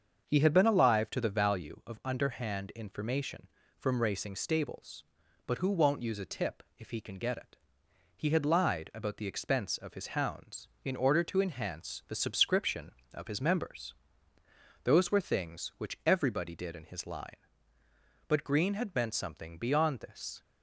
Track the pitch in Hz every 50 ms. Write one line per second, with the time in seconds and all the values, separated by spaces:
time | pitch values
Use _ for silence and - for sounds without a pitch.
0 | _ _ _ _ _ _ 151 143 143 156 151 180 196 226 214 180 135 123 110 107
1 | 110 - - 131 110 104 98 107 104 104 101 92 87 73 - - _ - 113 -
2 | - 131 131 123 139 135 - - 123 107 101 98 98 95 - - 110 101 _ -
3 | 107 113 127 143 135 - - - - _ _ _ _ _ _ _ - 139 127 120
4 | 117 107 101 - - 104 98 - - - 160 160 147 - - - - - - -
5 | _ _ _ _ _ _ _ _ _ - 123 - 175 196 202 165 156 143 143 -
6 | 120 113 107 104 95 - - - 180 131 - _ - _ _ _ 113 - - 113
7 | _ - 98 95 - 120 123 - - _ - _ _ _ _ _ _ _ _ _
8 | _ _ _ _ - 147 151 160 143 147 160 180 185 131 92 80 80 - - 113
9 | 107 104 104 - 107 98 - - - - 135 127 104 92 - - - 98 - 101
10 | - - - 147 143 110 80 80 - - - - - _ _ _ _ 139 131 -
11 | 127 160 147 165 170 - - 185 196 190 143 131 117 95 76 80 - - - -
12 | _ - 110 - - 123 - - - - - - - - - 85 76 - - _
13 | _ _ - - 85 - 104 113 131 156 190 175 - - - - - - - _
14 | _ _ _ _ _ _ _ _ _ _ _ - - - - _ _ 123 139 175
15 | 180 - 208 202 - - 120 98 87 82 82 85 - - _ _ 107 - - _
16 | _ 156 185 180 - 131 95 101 87 87 85 - 90 85 82 82 80 - - 85
17 | - 82 85 76 - - - _ _ _ _ _ _ _ _ _ _ _ _ _
18 | _ _ _ _ _ _ 151 147 - - 143 151 175 196 202 202 240 196 - 127
19 | 117 113 - - - 85 80 - - 82 82 82 120 123 139 151 160 156 139 113
20 | - - - - - - - - _ _ _ _